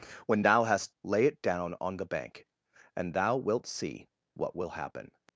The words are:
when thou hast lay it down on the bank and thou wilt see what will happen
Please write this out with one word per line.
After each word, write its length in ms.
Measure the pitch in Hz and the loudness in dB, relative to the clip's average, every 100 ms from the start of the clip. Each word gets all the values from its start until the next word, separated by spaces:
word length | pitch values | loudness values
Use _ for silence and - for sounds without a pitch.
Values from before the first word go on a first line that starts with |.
| - - | -18 -12
when 160 | - 107 | 0 4
thou 220 | 101 113 | 6 6
hast 340 | 113 98 - _ | 6 2 0 _
lay 240 | 87 104 139 | 0 4 4
it 160 | 156 | 2
down 320 | 104 90 87 87 | -2 0 -2 -4
on 160 | 92 95 | -6 -4
the 100 | 92 | -4
bank 400 | 82 57 - _ _ _ - - | -4 -6 -16 _ _ _ -20 -12
and 200 | - 90 | -6 -2
thou 220 | 90 101 131 | 0 0 0
wilt 300 | 104 117 - | 0 -2 -2
see 420 | - 87 55 - _ _ | -6 -6 -8 -16 _ _
what 200 | - 69 | -6 -6
will 160 | 82 87 | -4 -6
happen 400 | 80 69 - - _ _ | -6 -8 -10 -16 _ _